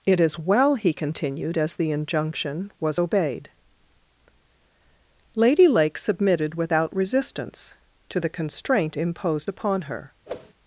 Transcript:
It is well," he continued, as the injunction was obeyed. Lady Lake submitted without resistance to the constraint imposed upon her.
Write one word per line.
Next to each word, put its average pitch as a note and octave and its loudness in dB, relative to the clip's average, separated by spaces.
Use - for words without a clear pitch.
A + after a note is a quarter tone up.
It F#3 4
is E3 2
well," A#3 2
he F#3+ 0
continued, D#3 -4
as D#3 -2
the D#3+ -2
injunction D#3 -4
was D#3 -2
obeyed. E3+ -2
Lady C#4 6
Lake D#3+ 4
submitted F3 0
without E3 0
resistance F#3+ -4
to F3+ -2
the E3 -2
constraint D#3+ -2
imposed E3 -2
upon F#3+ -2
her. C3+ -10